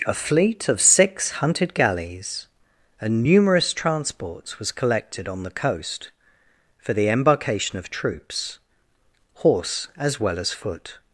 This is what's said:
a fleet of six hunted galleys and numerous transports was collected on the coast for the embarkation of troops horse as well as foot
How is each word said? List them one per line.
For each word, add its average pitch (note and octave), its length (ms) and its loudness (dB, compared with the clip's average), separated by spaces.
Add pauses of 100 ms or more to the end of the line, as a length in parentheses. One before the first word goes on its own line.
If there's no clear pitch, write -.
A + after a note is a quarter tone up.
a G#2 80 -2
fleet F#3+ 520 0
of A#2 140 2
six - 480 4
hunted E3+ 460 0
galleys F#2 720 -2 (520)
and A2+ 240 0
numerous F#3 520 4
transports - 840 -6
was - 140 -6
collected A2 560 -2
on F#2 140 -6
the F#2 80 -8
coast - 600 -4 (680)
for - 160 -4
the G#2 160 2
embarkation C3 680 2
of F2 120 -10
troops - 720 -8 (720)
horse - 540 0 (100)
as C#3+ 200 -2
well F#2 200 -2
as F2 140 -4
foot - 480 -10 (140)